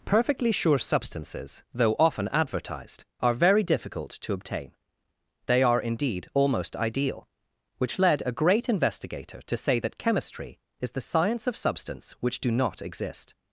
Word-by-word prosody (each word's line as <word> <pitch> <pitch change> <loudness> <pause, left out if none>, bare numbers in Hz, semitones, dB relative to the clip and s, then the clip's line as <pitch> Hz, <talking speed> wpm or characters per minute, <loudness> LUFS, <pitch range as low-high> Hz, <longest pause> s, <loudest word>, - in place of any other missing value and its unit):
Perfectly 235 +3 +2
sure 160 -8 +3
substances, 130 - -1
though 115 -3 +2
often 145 -11 +3
advertised, 160 -2 -3 0.2
are 120 -1 +3
very 190 - +5
difficult 170 -5 -3
to - - -3
obtain; - - -6 0.7
they 125 +1 +3
are 120 -2 +4
indeed 115 -4 -3
almost 140 -3 +1
ideal, 130 +5 -2 0.5
which 130 - -2
led 180 -6 +4
a 125 - -1
great 185 - +2
investigator 205 -7 -1
to - - -3
say - - +4
that - - -5
"chemistry - - -2 0.2
is 125 -2 -2
the 135 - -5
science 205 - +3
of 250 - 0
substance - - 0
which 125 +1 0
do 125 - 0
not 115 -5 -1
exist." - - -1
140 Hz, 150 wpm, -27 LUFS, 120-185 Hz, 0.7 s, very